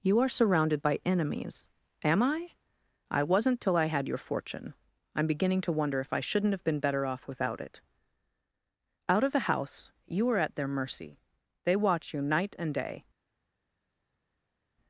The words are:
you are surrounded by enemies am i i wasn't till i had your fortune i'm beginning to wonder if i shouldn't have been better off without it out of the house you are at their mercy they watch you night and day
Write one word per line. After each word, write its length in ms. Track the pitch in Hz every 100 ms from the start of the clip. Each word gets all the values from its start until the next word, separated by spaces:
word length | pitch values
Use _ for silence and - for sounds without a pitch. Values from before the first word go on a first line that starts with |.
you 180 | 190 214
are 100 | 254
surrounded 520 | - 220 170 156 151
by 180 | 147 -
enemies 600 | - 185 147 - - - - _ _ _
am 200 | 151 175
i 280 | 254 320 349 _ _ _ _ _ _
i 120 | -
wasn't 360 | 147 190 247 247
till 160 | 202
i 120 | 175 156
had 200 | 151 135
your 100 | 131
fortune 580 | - 123 - - - - _ _ _
i'm 120 | - 156
beginning 340 | 151 185 185
to 100 | 185
wonder 260 | 156 147 135
if 140 | 131
i 80 | 139
shouldn't 320 | - 208 208
have 100 | 196
been 160 | - 151
better 260 | 143 139
off 220 | 135 131 -
without 320 | 131 127 107
it 220 | 69 - _ _ _ _ _ _ _ _ _ _ _ _ -
out 160 | 190
of 100 | 269
the 80 | 277
house 520 | 196 135 139 - - _ _
you 220 | 180 240
are 80 | 214
at 180 | 156 -
their 120 | 139
mercy 500 | 139 131 - 76 - _ _ _ _
they 120 | - 196
watch 360 | 208 170 -
you 80 | 147
night 360 | 143 156 202 -
and 160 | 165
day 300 | 135 - - _ _ _ _ _ _ _ _ _ _ _ _ _ _ _ _ _ _